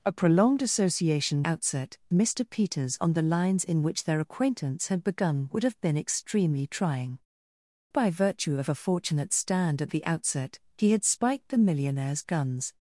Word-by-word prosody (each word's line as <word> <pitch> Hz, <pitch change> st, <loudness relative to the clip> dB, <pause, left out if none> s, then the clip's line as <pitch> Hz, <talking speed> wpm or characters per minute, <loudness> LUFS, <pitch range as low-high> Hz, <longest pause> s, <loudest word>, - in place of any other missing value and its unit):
A 200 Hz, -, +1 dB
prolonged 200 Hz, +10 st, +4 dB
association 160 Hz, -, +2 dB
outset 150 Hz, -4 st, -2 dB
Mister 225 Hz, +7 st, +3 dB
Peters 170 Hz, -, -2 dB
on 165 Hz, 0 st, +2 dB
the 165 Hz, 0 st, 0 dB
lines 175 Hz, +3 st, +2 dB
in 165 Hz, -4 st, 0 dB
which 160 Hz, -, -1 dB
their 155 Hz, -1 st, 0 dB
acquaintance 165 Hz, -, -2 dB
had 190 Hz, -3 st, -2 dB
begun 165 Hz, -8 st, -1 dB
would 220 Hz, +3 st, -2 dB
have 255 Hz, -4 st, -1 dB
been 165 Hz, -6 st, 0 dB
extremely 155 Hz, -2 st, 0 dB
trying. 130 Hz, -6 st, -4 dB, 0.7 s
By 255 Hz, -9 st, +1 dB
virtue 170 Hz, -5 st, 0 dB
of 140 Hz, -, -5 dB
a 150 Hz, -, 0 dB
fortunate 175 Hz, 0 st, -2 dB
stand 175 Hz, -6 st, +1 dB
at 150 Hz, -, -5 dB
the 155 Hz, -1 st, -3 dB
outset, 150 Hz, -5 st, -2 dB, 0.2 s
he 210 Hz, -1 st, +4 dB
had 220 Hz, -2 st, +2 dB
spiked 260 Hz, +3 st, +2 dB
the 265 Hz, -4 st, -3 dB
millionaire's 140 Hz, -7 st, +1 dB
guns. 135 Hz, -7 st, -3 dB
165 Hz, 165 wpm, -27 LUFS, 145-200 Hz, 0.7 s, prolonged